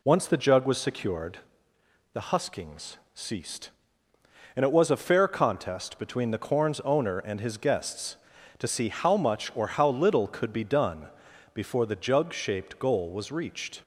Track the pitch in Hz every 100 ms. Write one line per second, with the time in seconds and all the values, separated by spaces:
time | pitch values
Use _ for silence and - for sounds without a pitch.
0 | 135 151 - 156 139 131 131 123 - -
1 | 104 85 82 - _ _ _ _ _ _
2 | _ - - 175 - - 80 76 - -
3 | _ - - 104 - - - _ _ _
4 | _ _ _ - - - 131 165 160 131
5 | - 180 190 - 127 92 - 92 - -
6 | 110 127 120 110 - 147 156 147 135 151
7 | 110 92 107 104 117 107 147 104 - -
8 | - - _ - - _ 123 - 110 -
9 | 170 208 131 107 - 123 107 - 147 127
10 | 165 151 98 - 113 113 110 143 110 80
11 | 76 - - - - 110 98 127 110 101
12 | - 139 165 - - 95 - - 131 110
13 | 85 95 101 151 127 - - -